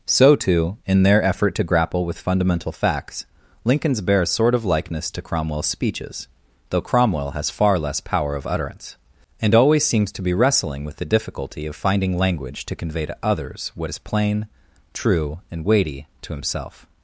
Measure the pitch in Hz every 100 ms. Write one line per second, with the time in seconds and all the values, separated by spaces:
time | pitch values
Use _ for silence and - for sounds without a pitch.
0 | - - 135 147 - 85 82 107 - 95
1 | 95 104 92 - 101 - 87 85 82 90
2 | 85 82 - 92 92 85 - - 101 73
3 | - - - _ _ _ 113 147 156 117
4 | 92 98 85 - 117 120 110 80 - 80
5 | - - - 82 78 76 - - 117 -
6 | - - - _ _ _ _ 90 - 123
7 | 123 80 71 71 76 - 104 92 73 73
8 | - 90 73 71 69 87 69 - - -
9 | _ _ _ _ 110 113 139 156 - 110
10 | 104 - 90 90 127 - 85 69 73 -
11 | 78 90 - - 67 - 76 - 95 98
12 | 95 90 95 82 65 71 - 92 82 80
13 | 78 - 107 92 67 - - - 82 -
14 | - 107 104 104 107 _ _ _ _ -
15 | 120 87 73 80 _ 85 82 107 80 67
16 | 69 _ - 73 - 78 65 - - _